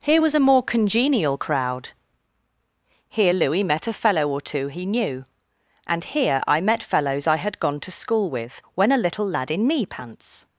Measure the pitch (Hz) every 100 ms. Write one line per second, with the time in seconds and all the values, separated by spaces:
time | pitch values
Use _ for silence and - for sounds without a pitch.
0 | - 320 311 294 269 262 247 233 208 220
1 | 269 247 151 139 - 143 127 127 123 _
2 | _ _ _ _ _ _ _ _ _ _
3 | _ - 185 185 143 170 190 156 - 214
4 | 220 175 147 139 - 143 139 143 185 226
5 | 185 131 135 _ _ _ _ _ - 170
6 | - 302 202 135 - 151 190 - - 165
7 | 143 139 160 156 151 - 151 147 - -
8 | - 226 190 127 120 - _ - 208 269
9 | 180 - 202 156 131 165 240 320 220 -
10 | 120 113 - - -